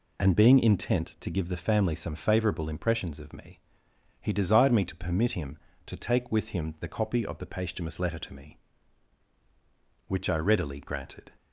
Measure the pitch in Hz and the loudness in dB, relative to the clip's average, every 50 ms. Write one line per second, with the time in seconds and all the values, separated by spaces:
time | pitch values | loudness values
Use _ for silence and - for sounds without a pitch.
0 | _ _ _ - 98 95 87 95 107 120 135 135 - 113 104 - - - 117 82 | _ _ _ 0 2 2 6 6 8 8 8 8 6 4 2 2 2 0 0 0
1 | 78 - - _ - 95 80 95 87 87 90 87 - - 107 107 101 87 80 - | 0 -4 -10 _ -8 -4 -4 -4 -2 -2 -6 -4 -2 0 2 2 2 2 0 -2
2 | - 82 78 - - - 107 113 107 110 82 76 80 78 78 78 - 113 117 - | -4 -6 -6 -2 0 2 2 4 2 0 0 0 -4 -4 -4 -2 -2 -2 -2 0
3 | - 87 76 76 73 73 - - - 85 - _ _ _ _ _ _ _ _ _ | -2 -6 -6 -8 -12 -12 -12 -14 -14 -16 -20 _ _ _ _ _ _ _ _ _
4 | _ _ _ _ - 110 95 101 95 87 107 113 127 - 120 107 92 - - - | _ _ _ _ -4 -2 0 0 2 4 6 6 6 6 4 4 2 0 -4 -6
5 | - 87 87 95 117 120 - 92 76 67 73 - _ - _ _ _ - 95 87 | -2 0 2 2 2 0 0 -4 -6 -6 -10 -12 _ -20 _ _ _ -12 -10 -8
6 | - - 120 127 123 - 110 107 - - - 90 78 80 78 - - - - - | -2 0 0 0 0 0 -2 -2 -2 -2 -4 -2 -2 -2 -6 -6 -10 -8 -4 -4
7 | 110 - - 120 107 - 73 - 90 - - 95 92 87 - - 87 80 - - | -4 -2 -2 -2 -2 -4 -6 -8 -10 -8 -6 -6 -6 -6 -4 -6 -6 -6 -4 -2
8 | 92 85 80 80 - - 71 69 69 76 - _ _ _ _ _ _ _ _ _ | -2 -2 -2 -6 -10 -12 -14 -16 -16 -18 -20 _ _ _ _ _ _ _ _ _
9 | _ _ _ _ _ _ _ _ _ _ _ _ _ _ _ _ _ _ _ _ | _ _ _ _ _ _ _ _ _ _ _ _ _ _ _ _ _ _ _ _
10 | _ _ 95 92 - - 85 80 80 95 110 98 82 71 69 71 - - 73 69 | _ _ -4 -2 0 0 -2 0 2 2 2 2 0 -4 -6 -10 -8 -8 -8 -8
11 | 67 - - - - - _ _ _ _ | -8 -10 -16 -18 -18 -20 _ _ _ _